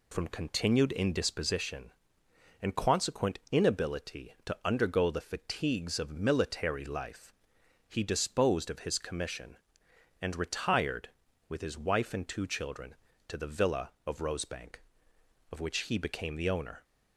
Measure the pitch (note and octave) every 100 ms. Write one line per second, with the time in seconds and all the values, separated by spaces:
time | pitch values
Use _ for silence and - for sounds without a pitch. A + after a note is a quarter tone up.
0 | _ - E2+ - D#2+ - G#2+ A#2+ C3+ -
1 | F#2+ E2 - - D#2 F2+ - C#2 B1+ _
2 | _ _ _ _ - _ G2 - - E3
3 | - - G2+ - _ C#3+ F#3+ G2 D#2 C#2+
4 | - - B1 - - - - A2+ G2+ F#2
5 | F2 E2 - D#2 - - D3+ A2 E2+ -
6 | D2+ D#2 A2 C#3+ F#2 - E2+ C#2 C#2 D2
7 | B1 - - _ _ _ _ _ _ -
8 | G2+ F#2 - - C3 F2 - D2+ F2 -
9 | - F2 F2 - B1 - _ _ _ _
10 | _ _ F#2 E2+ F2 - - C3+ D2 B1
11 | - _ _ _ _ - D#2 D2 D#2 G#2
12 | A#2 G#2 F2 - G2 - C#2+ C#2+ B1+ -
13 | _ _ - D2+ D2+ D#2 F#2+ C#2 C2 _
14 | - D2 D#2 D2+ - C2 A#1+ - _ _
15 | _ _ _ _ _ D#2 E2 - - G#2+
16 | E2 - E2 D2+ F2 F#2 B1+ - _ _
17 | _